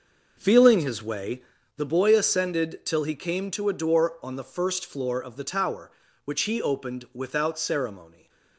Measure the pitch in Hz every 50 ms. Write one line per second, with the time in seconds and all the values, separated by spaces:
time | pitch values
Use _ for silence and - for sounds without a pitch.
0 | _ _ _ _ _ _ _ _ - 190 226 240 254 247 226 180 147 139 113 -
1 | 110 107 110 101 98 107 127 127 - _ _ _ _ _ _ - 147 131 156 175
2 | 196 214 220 214 185 - - 185 185 180 175 165 160 160 160 - _ - 165 156
3 | 147 156 156 - - 175 170 185 196 202 - - 208 208 185 147 160 160 165 160
4 | 160 165 165 - - 127 127 135 127 - - 175 180 185 180 - - - - 143
5 | 127 123 123 127 - 127 110 127 135 - - 196 190 160 117 90 82 - _ _
6 | _ _ _ _ _ - 143 - - 202 226 233 175 151 139 - - 123 127 127
7 | 120 _ _ 123 131 127 - 151 156 160 160 - - - 165 143 131 113 101 92
8 | 82 85 85 85 _ _ _ _ _ _ _